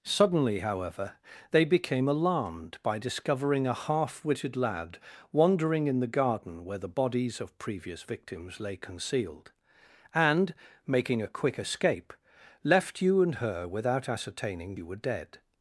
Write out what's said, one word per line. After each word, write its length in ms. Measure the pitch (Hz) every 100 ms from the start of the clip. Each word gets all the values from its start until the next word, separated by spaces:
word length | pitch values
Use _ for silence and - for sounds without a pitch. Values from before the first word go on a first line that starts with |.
Suddenly, 560 | - - 202 175 127 101
however, 540 | 104 95 90 - 98 - - - -
they 120 | 160
became 440 | 160 175 - 131 135
alarmed 720 | 147 175 175 98 82 82 -
by 160 | 117 107
discovering 680 | 123 - - 135 143 139 131
a 60 |
half 520 | 117 - 156 147 -
witted 320 | 151 135 139 123
lad 400 | 120 87 85 - - - -
wandering 540 | 147 170 190 160 160
in 140 | 147 127
the 160 | 123
garden 500 | 139 131 107 92 85
where 140 | 87 98
the 100 | 90
bodies 500 | 110 131 123 123 -
of 180 | 117 _
previous 420 | - 98 90 82
victims 560 | - 113 - 90 90 -
lay 160 | 104
concealed, 760 | 95 - 90 - 135 92 76 - _ _ _ - - -
and, 420 | 160 156 156 190 - - - -
making 340 | 131 123 120
a 60 | 104
quick 320 | - 139 -
escape, 540 | 101 - 180 90 _ - _ _ - _
left 380 | 147 185 - -
you 200 | 185 190
and 140 | 175
her 320 | 127 117 87 87
without 420 | 101 123 131 127
ascertaining 680 | 113 - - 113 87 90 95
you 100 | 85
were 100 | 98
dead. 420 | 131 101 76 - _ _